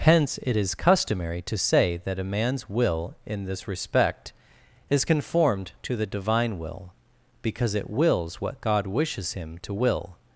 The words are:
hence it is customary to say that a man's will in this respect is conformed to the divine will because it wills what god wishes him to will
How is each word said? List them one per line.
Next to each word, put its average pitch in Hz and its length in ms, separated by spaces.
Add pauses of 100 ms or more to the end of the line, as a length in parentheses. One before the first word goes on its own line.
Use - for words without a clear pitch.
hence 160 400
it 120 160
is 101 160
customary 90 680
to 104 160
say 90 460
that 95 120
a 92 60
man's 110 440
will 87 560
in 101 220
this 95 220
respect 98 680 (560)
is 139 160
conformed 143 720 (100)
to 123 140
the 107 100
divine 107 500
will 82 360 (500)
because 110 320
it 101 160
wills 107 460
what - 260
god 107 240
wishes 101 480
him 82 300
to 104 100
will 95 440 (180)